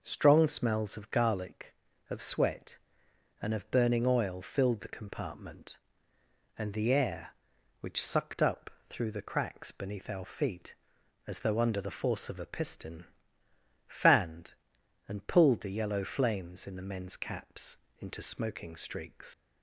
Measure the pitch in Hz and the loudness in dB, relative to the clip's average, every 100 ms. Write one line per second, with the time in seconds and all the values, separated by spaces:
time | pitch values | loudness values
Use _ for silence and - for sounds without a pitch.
0 | - - 147 156 156 - 117 110 107 - | -10 4 8 8 6 2 2 2 -2 -6
1 | 101 120 117 98 92 - - _ _ _ | -2 2 4 2 -4 -10 -20 _ _ _
2 | _ 113 - - 117 - - - _ _ | _ -6 -4 2 2 0 -14 -20 _ _
3 | _ _ _ _ 110 110 - 127 120 120 | _ _ _ _ -2 -2 2 4 6 4
4 | 123 127 101 90 - - 127 110 - - | 4 4 2 -2 -4 2 2 2 -6 -10
5 | 104 - 87 80 82 78 - - _ _ | -8 -6 -6 -6 -10 -12 -16 -20 _ _
6 | _ _ _ _ _ - 104 104 110 139 | _ _ _ _ _ -6 -4 0 2 2
7 | 117 85 - _ _ _ _ _ 95 - | 2 -4 -10 _ _ _ _ _ -6 -4
8 | - 156 - - 147 - - - _ - | -2 -2 -2 2 2 2 -12 -20 _ -4
9 | 113 104 - 151 113 - - - 98 101 | -4 -4 -4 -2 -4 -8 -16 -8 -6 -6
10 | - 98 90 - 139 90 - - _ _ | -6 -8 -8 -2 -2 -2 -14 -20 _ _
11 | _ _ - 95 113 107 120 104 95 - | _ _ -10 -2 0 2 2 2 -4 -2
12 | 131 110 - 92 85 - 160 - 82 82 | 0 0 -4 -8 -8 -4 -4 -4 -8 -10
13 | - _ _ _ _ _ _ _ _ - | -14 _ _ _ _ _ _ _ _ 4
14 | 170 127 87 82 - _ _ _ _ _ | 6 6 4 -8 -16 _ _ _ _ _
15 | - 104 - 180 156 113 98 101 107 101 | -8 -8 4 6 6 4 0 -2 0 0
16 | 95 - 123 101 87 90 - 92 95 95 | -2 0 0 0 -6 -10 -8 -8 -6 -6
17 | 92 - - 92 - - - - _ _ | -6 -8 -6 -8 -8 -14 -14 -14 _ _
18 | 98 - - - 113 - 85 80 - 90 | -10 -8 -8 -4 -4 -4 -10 -10 -8 -8
19 | 80 _ - - _ _ | -10 _ -16 -16 _ _